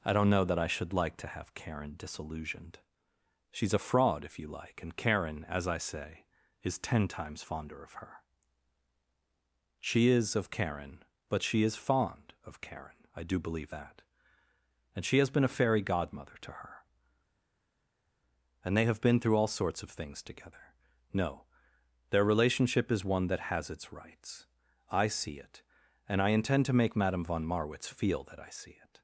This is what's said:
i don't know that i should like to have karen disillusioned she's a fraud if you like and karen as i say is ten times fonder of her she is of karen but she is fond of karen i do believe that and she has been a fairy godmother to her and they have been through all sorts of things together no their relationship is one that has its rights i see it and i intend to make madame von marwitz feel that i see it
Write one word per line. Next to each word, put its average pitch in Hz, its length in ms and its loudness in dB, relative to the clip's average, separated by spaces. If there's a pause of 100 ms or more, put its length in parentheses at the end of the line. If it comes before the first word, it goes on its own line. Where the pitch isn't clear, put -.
i 101 100 0
don't 104 180 6
know 98 140 6
that 87 140 2
i 82 80 2
should 85 260 -4
like 85 240 0
to - 100 -10
have - 260 -12
karen 73 420 -10
disillusioned 80 840 -10 (720)
she's 104 220 0
a 104 60 4
fraud 104 460 2
if - 140 -12
you 78 80 -10
like 76 340 -12
and 82 140 -10
karen 87 500 0
as 90 220 -2
i 82 100 -2
say 78 480 -10 (380)
is - 160 -4
ten 110 300 2
times 76 340 -8
fonder 73 400 -10
of - 120 -20
her - 300 -18 (1600)
she 117 260 4
is 120 280 4
of 98 140 -2
karen 71 520 -4 (280)
but 101 120 0
she 110 200 2
is 110 120 2
fond - 600 -2 (100)
of - 160 -18
karen - 540 -18
i 85 80 -10
do 87 160 0
believe 82 340 -4
that 73 320 -14 (920)
and 92 80 -6
she - 140 2
has 135 120 4
been 139 140 2
a 123 100 0
fairy 113 280 2
godmother 95 600 -4
to - 100 -14
her - 340 -18 (1800)
and 92 140 0
they 110 80 6
have 113 160 2
been 120 220 4
through 110 160 4
all 107 100 4
sorts - 360 -4
of - 60 -14
things 71 320 -10
together - 540 -18 (380)
no 87 320 -2 (640)
their 101 160 4
relationship 120 680 2
is 98 140 0
one 92 220 2
that 87 240 -2
has 82 180 -2
its - 240 -12
rights - 540 -18 (420)
i 101 180 2
see 71 320 -6
it - 240 -20 (460)
and 98 120 4
i 101 100 6
intend 127 340 4
to 131 80 0
make 117 240 4
madame 92 260 2
von 80 220 -2
marwitz 78 420 -4
feel 80 380 -2
that - 160 -16
i - 80 -16
see - 280 -18
it - 120 -20 (160)